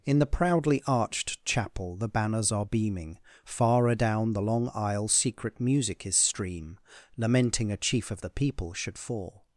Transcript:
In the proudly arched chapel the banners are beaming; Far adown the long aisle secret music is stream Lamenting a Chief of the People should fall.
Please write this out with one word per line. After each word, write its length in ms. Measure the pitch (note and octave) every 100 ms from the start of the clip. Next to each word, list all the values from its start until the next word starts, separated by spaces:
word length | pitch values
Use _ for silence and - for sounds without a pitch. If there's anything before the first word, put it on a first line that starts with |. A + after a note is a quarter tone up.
In 160 | - D3
the 60 |
proudly 560 | D3 - F3+ E3+ D3 C#3 -
arched 580 | B2 G#2+ - - -
chapel 500 | - - G2+ - F2+
the 120 | F2+ A2
banners 440 | A2+ G#2+ A2+ G#2
are 140 | G#2
beaming; 560 | G#2 A2+ G#2+ F#2+ D#2+ E2+ - -
Far 460 | - - A#2 A#2+ A#2+
adown 420 | A#2 A#2 G#2+ A2+
the 100 | G#2
long 280 | G#2 A#2 B2
aisle 340 | A2 G#2 G2+ G#2+
secret 500 | - C3 - A2+ -
music 460 | B2 C#3+ A2 F2 G2+
is 100 | -
stream 640 | - - F#2+ F2 D#2+ F2+ _ - - -
Lamenting 520 | A2+ B2+ B2 - G#2+
a 80 | G2+
Chief 320 | - B2 -
of 120 | G2
the 100 | F2+
People 440 | - C#3 - E2+
should 240 | F2+ - -
fall. 480 | - A2+ F#2 - _